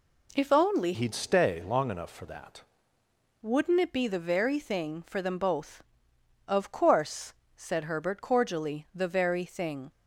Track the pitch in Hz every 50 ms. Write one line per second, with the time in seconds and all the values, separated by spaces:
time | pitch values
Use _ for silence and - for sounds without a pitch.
0 | _ _ _ _ _ _ - 277 277 - 277 294 349 403 415 311 180 170 - 113
1 | 123 113 - - - - 202 185 165 107 87 82 90 92 120 131 139 123 98 85
2 | 82 - - - 92 80 76 71 67 - _ - - _ _ _ _ _ _ _
3 | _ _ _ _ _ _ _ _ - 214 233 285 311 - 349 359 359 - - 262
4 | 247 226 190 180 170 175 175 185 214 262 285 294 - - 214 180 160 151 156 165
5 | 165 - - 202 180 185 185 180 196 190 170 143 - - - - - _ _ _
6 | _ _ _ _ _ _ _ _ _ - 196 202 196 - - - 339 330 247 165
7 | 151 - - - - - - _ _ _ _ - - - 180 160 156 160 165 156
8 | 151 180 202 - - - 254 247 240 - 185 160 156 151 147 151 - _ _ 175
9 | 185 175 175 190 180 175 175 175 180 - - - 175 160 147 139 131 156 _ _
10 | _